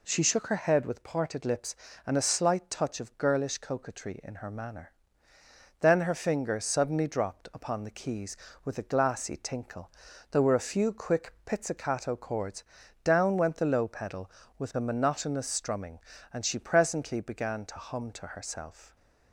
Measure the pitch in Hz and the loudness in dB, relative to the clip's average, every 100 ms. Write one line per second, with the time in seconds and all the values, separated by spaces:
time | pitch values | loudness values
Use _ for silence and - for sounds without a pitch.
0 | - - 156 226 - 196 - 151 120 117 | -2 0 2 0 -2 -2 4 4 4 -8
1 | - 170 160 139 123 117 - - - - | -4 -4 -2 -2 -2 -2 -4 -12 -18 -12
2 | - 139 - - 170 185 - - 151 - | 0 0 2 4 4 2 -2 -2 -2 -2
3 | 117 - 143 139 139 - - 127 - - | -12 0 2 2 0 -6 -6 -6 -6 -10
4 | - 92 - 101 104 107 117 101 82 _ | -10 -10 -12 -10 -10 -8 -10 -12 -16 _
5 | _ _ _ - - - - _ 160 175 | _ _ _ -20 -20 -20 -20 _ 6 8
6 | 170 165 175 147 117 107 - - 143 156 | 4 0 0 0 2 -2 0 2 2 2
7 | 156 131 101 - - - - 110 107 - | 0 0 0 -2 -18 -12 -6 -4 -4 -8
8 | - 110 98 - - - - 127 107 135 | -6 -4 -6 -10 -16 -10 -6 -6 0 2
9 | 135 120 - - - 127 - 90 87 - | 2 0 -8 -8 -6 -8 -8 -14 -16 -20
10 | - - - 147 135 127 - 196 220 214 | -20 -20 0 4 6 4 2 2 2 0
11 | - 165 - - - 214 - 165 - 131 | 0 0 0 -20 -6 -4 -4 -4 -2 -2
12 | - 120 - 113 98 - _ - - _ | -2 -6 -4 -4 -4 -8 _ -20 -20 _
13 | - 170 190 190 165 160 156 127 113 - | 4 6 6 4 2 2 2 2 2 -4
14 | 104 95 95 - - _ 135 127 120 120 | -8 -8 -12 -16 -20 _ -4 -2 -2 2
15 | 135 147 151 139 - - - 104 90 82 | 2 0 -4 -4 -4 -6 -4 -6 -6 -14
16 | - - - 127 113 120 - 170 165 156 | -20 -20 -12 -6 -4 -6 4 4 4 -2
17 | 143 120 - 113 110 110 101 - - 127 | -4 -6 -6 -6 -6 -6 -10 -14 -8 -8
18 | 120 - - - - - 80 - - _ | -8 -12 -14 -12 -10 -12 -12 -16 -20 _
19 | _ _ _ | _ _ _